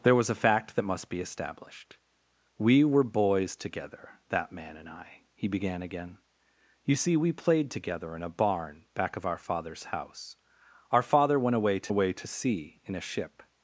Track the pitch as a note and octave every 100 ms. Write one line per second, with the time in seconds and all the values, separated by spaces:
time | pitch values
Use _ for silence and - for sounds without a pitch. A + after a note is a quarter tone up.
0 | B2 B2 A#2 A2 A#2 G#2+ - - G2+ F#2+
1 | - F2+ F2+ - D#2 D#2+ - - - -
2 | _ _ _ _ _ - A2 C3+ D3+ C#3
3 | B2+ G#2+ G2+ G2 F#2+ - - E2+ C#2+ -
4 | - - _ F2+ E2 F#2 D#2+ D#2 D#2+ E2
5 | - - _ _ G#2+ F#2+ F#2+ F2+ F2+ F2
6 | F2 F#2 _ _ _ _ _ _ - C#3
7 | F3 D#3+ E3+ - - D#3+ C#3+ - F2+ E2+
8 | E2 E2 E2+ E2 G#2+ F2+ D#2 D2+ _ -
9 | F#2 - F2+ E2+ - E2+ E2 D#2 - E2
10 | C#2+ - - - _ _ _ _ _ B2
11 | - D3 C#3+ C#3+ B2 A#2 G#2 G2 - G2+
12 | F#2+ F2+ - - C3 F#2+ D#2 _ - F#2
13 | - - E2 _ - _